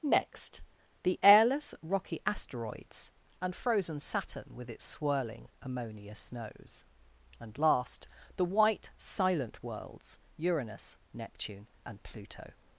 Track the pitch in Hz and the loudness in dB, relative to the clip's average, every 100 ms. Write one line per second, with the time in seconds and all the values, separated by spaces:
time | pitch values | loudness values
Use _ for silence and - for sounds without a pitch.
0 | 294 175 - - - - - _ _ _ | 6 4 4 -8 -8 -10 -14 _ _ _
1 | 185 - 196 208 226 285 - - 160 190 | 0 6 10 10 8 2 0 -2 -2 -2
2 | - 160 - 202 - 123 113 - - - | -2 -4 -2 0 -2 -2 -6 -8 -4 -4
3 | - _ _ _ 185 180 254 214 185 147 | -4 _ _ _ -6 -2 0 2 0 0
4 | - 202 - 127 107 117 123 110 - - | 0 0 -4 -10 -10 -12 -10 -2 0 0
5 | 147 139 117 110 117 _ 131 127 117 107 | 0 0 -2 -8 -16 _ -6 -6 -6 -8
6 | 101 104 - 123 110 - - - - _ | -6 -2 -2 -2 -8 -8 -4 -4 -6 _
7 | - - - - 113 123 156 131 127 - | -20 -20 -20 -14 -12 2 4 4 0 -6
8 | - - - - 180 196 214 214 - - | -8 -18 -16 -2 0 4 4 2 -10 -2
9 | - - 185 170 117 - 120 107 92 - | 0 4 4 2 -2 -6 -8 -6 -8 -12
10 | - - - - 170 165 113 104 - - | -12 -12 -14 -4 0 0 -2 -4 -4 -6
11 | _ 120 113 - - 101 104 _ - 104 | _ -10 -10 -8 -8 -8 -14 _ -12 -12
12 | - 113 98 - - - _ | -12 -12 -12 -12 -14 -16 _